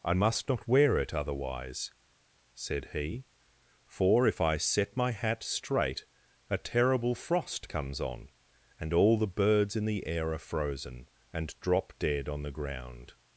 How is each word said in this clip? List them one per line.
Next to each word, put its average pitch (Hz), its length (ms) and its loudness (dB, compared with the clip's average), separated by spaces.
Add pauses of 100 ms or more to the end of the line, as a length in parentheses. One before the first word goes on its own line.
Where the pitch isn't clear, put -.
"I 87 100 2
must 104 360 2
not - 180 -2
wear 127 300 6
it 69 160 -2
otherwise," 67 760 -6 (600)
said - 400 -6
he, 80 320 -4 (640)
"for 110 400 4
if 101 120 2
I 80 180 4
set - 380 -2
my 123 140 0
hat 113 320 -2
straight, - 640 -2 (420)
a 98 120 -2
terrible 123 560 2
frost - 520 -4
comes 69 320 -4
on, 64 300 -6 (500)
and 80 140 -2
all 101 240 6
the 107 160 0
birds 104 420 2
in 107 100 0
the 107 200 -2
air 80 280 -2
are 76 140 -8
frozen, 69 600 -4 (240)
and 82 260 -6
drop 92 380 0
dead 71 320 -2
on 73 140 -4
the 73 80 -4
ground." 64 640 -10 (200)